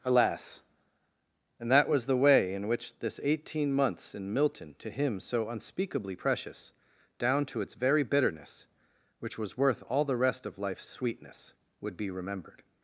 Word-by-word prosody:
Alas! 125 -1 +2 1.0
and 120 +1 -4
that 140 +2 +8
was 130 -3 +1
the 135 -1 +3
way 130 -8 +6
in 100 +1 -4
which 120 0 -3
this 115 - -4
eighteen 150 0 0
months 135 -1 0
in 100 0 -6
Milton 140 - 0
to 110 - -7
him 125 -3 -1
so 115 +3 -2
unspeakably 120 - -4
precious, 90 - -3 0.5
down 135 +4 +2
to 120 - -5
its 100 - -4
very 140 +4 +3
bitterness, 125 - 0 0.5
which - - -7
was 105 -2 -6
worth 135 -2 +2
all 140 +5 +2
the 135 -2 0
rest 130 +1 +1
of - - -8
life's 100 -1 -5
sweetness 120 -3 -7 0.3
would 105 -4 -6
be 105 -2 -3
remembered. 95 0 -8
120 Hz, 165 wpm, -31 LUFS, 100-140 Hz, 1.0 s, that